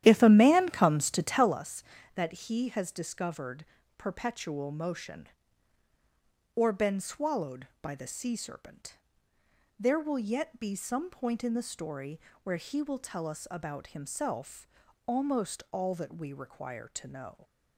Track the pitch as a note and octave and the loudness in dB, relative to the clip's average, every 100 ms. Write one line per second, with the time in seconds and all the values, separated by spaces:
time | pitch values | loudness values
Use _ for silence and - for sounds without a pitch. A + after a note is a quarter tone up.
0 | A3 G#3+ A3+ G#3 B3+ F4 F4+ - E3+ D3+ | 10 10 12 12 12 8 4 4 4 4
1 | - - D#3 - A#3 C#3 - - - - | 0 -2 -2 4 4 2 -6 -16 -18 -20
2 | - - E3+ F3 - A3+ B3 G#3 F3+ - | -14 -6 -6 -8 -6 -4 -4 -4 -6 -8
3 | E3 - F3 D#3 C3 B2+ D#3 _ _ - | -10 -6 -6 -6 -12 -12 -18 _ _ -10
4 | G3+ F3 - - - D3 C#3+ D3+ E3+ E3 | -10 -6 -8 -6 -8 -6 -6 -6 -6 -8
5 | - D#2+ - _ _ _ _ _ _ _ | -12 -16 -20 _ _ _ _ _ _ _
6 | _ _ _ _ _ - A#3 G3 G#3 G3 | _ _ _ _ _ 0 0 2 -2 -2
7 | - - D4+ C4+ D3 B2+ C3 _ - C3 | -8 -6 -4 -2 -6 -10 -16 _ -12 -10
8 | C3 - B3 A#3+ - - - - - - | -12 -8 -6 -6 -8 -16 -20 -20 -20 -20
9 | _ _ _ _ _ _ _ _ A3+ D#4 | _ _ _ _ _ _ _ _ 2 2
10 | D4+ C#4 G3+ B3 D#4 - G#3 G3 - B3 | 0 -4 -2 -4 -4 -6 -8 -8 -6 -6
11 | F4+ - A#3+ A#3 A#3+ A#3 A#3+ - D#3 C#3+ | -6 -6 -4 -4 -2 -4 -6 -10 -10 -8
12 | C#3 D#3 - _ - E3+ - C#4+ D4 C4 | -10 -14 -20 _ -6 -6 -4 -6 -4 -8
13 | - - D#3+ D3+ - F3 D3+ C#3+ - D3+ | -8 -8 -8 -8 -12 -10 -8 -10 -12 -14
14 | C#3+ - C#4+ A#2+ - - - _ _ _ | -12 -6 -4 -6 -10 -20 -20 _ _ _
15 | - B3 C#4+ B3+ F#3+ - - - F#3 F3 | -4 -2 0 -2 -2 -10 -10 -6 -4 -4
16 | D#3+ E3 D3 C#3 B2+ - C3 A#2+ - - | -8 -10 -12 -10 -14 -14 -12 -12 -14 -14
17 | C3 C3+ A#2+ - - _ _ | -14 -14 -14 -16 -20 _ _